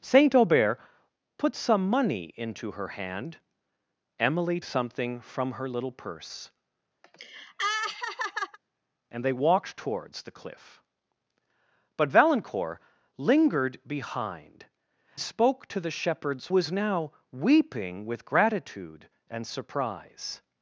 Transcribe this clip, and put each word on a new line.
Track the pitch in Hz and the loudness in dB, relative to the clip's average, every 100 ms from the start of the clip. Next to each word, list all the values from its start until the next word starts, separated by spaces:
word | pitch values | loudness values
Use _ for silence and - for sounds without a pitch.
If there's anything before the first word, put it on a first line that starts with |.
Saint | - 262 294 | 6 6 8
Aubert | 254 202 147 107 117 - _ _ _ _ - | 6 6 6 4 0 -10 _ _ _ _ -2
put | 294 | -2
some | - - 208 190 | -2 2 2 4
money | 254 233 107 80 | 2 2 -2 -6
into | - 113 107 107 | -8 -8 -6 -8
her | 98 95 | -6 -8
hand, | - 95 92 143 - _ _ _ _ _ _ _ - | -8 -8 -8 -10 -14 _ _ _ _ _ _ _ 0
Emily | 117 170 175 175 | 2 2 0 -2
something | - 135 120 - 123 123 | -2 -2 -2 -4 -4 -6
from | - - 131 | -8 -4 -4
her | 113 131 | -4 -6
little | 120 127 | -6 -6
purse, | 120 98 80 - - - _ _ _ _ _ _ _ - - - - 403 427 440 - 466 466 427 427 403 - _ _ _ _ _ | -8 -12 -12 -14 -16 -18 _ _ _ _ _ _ _ -20 -18 -20 -6 -4 -2 -4 -6 -8 -6 -6 -6 -8 -10 _ _ _ _ _
and | 120 | -4
they | 131 | -2
walked | 127 147 180 - - | 2 4 2 0 -10
towards | - 101 76 - | -6 -6 -6 -16
the | - | -16
cliff; | - - - - - _ _ _ _ _ _ _ _ _ _ _ | -14 -16 -16 -20 -20 _ _ _ _ _ _ _ _ _ _ _
but | - 143 | -2 4
Valancourt | 170 311 269 - 101 82 82 _ _ _ - | 6 6 2 -2 -4 -4 -8 _ _ _ -6
lingered | 147 294 311 160 131 127 120 | 2 4 4 2 -2 -4 -10
behind, | 147 123 131 107 85 76 _ - _ _ _ _ - | -10 -6 -6 -6 -8 -16 _ -20 _ _ _ _ -12
spoke | - - 240 262 - | -12 2 2 2 -8
to | 196 | -6
the | 165 | -6
shepherd's | - 175 156 143 135 - | -4 -4 -2 -4 -6 2
was | 185 160 | 2 2
now | 190 214 185 156 _ _ | -2 0 -2 -4 _ _
weeping | 127 180 311 302 120 92 90 | -2 6 6 4 -4 -6 -6
with | 107 117 - | -6 -8 0
gratitude | 156 220 208 - 101 87 78 - _ _ | 2 4 0 -6 -12 -12 -14 -20 _ _
and | 117 113 | -10 -8
surprise. | - - 143 123 90 - - - - _ _ | -10 -6 -4 -4 -6 -14 -14 -12 -12 _ _